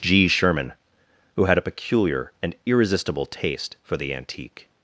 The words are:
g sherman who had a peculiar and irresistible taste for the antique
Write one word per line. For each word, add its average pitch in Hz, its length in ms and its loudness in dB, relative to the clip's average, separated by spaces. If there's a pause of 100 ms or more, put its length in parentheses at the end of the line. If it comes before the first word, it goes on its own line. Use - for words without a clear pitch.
g 92 260 6
sherman 78 460 0 (640)
who 98 100 2
had 92 140 4
a - 80 -2
peculiar 87 680 -2 (100)
and 85 220 -6
irresistible 95 640 0
taste - 580 -8
for 80 140 -6
the 69 160 -6
antique - 560 -14 (140)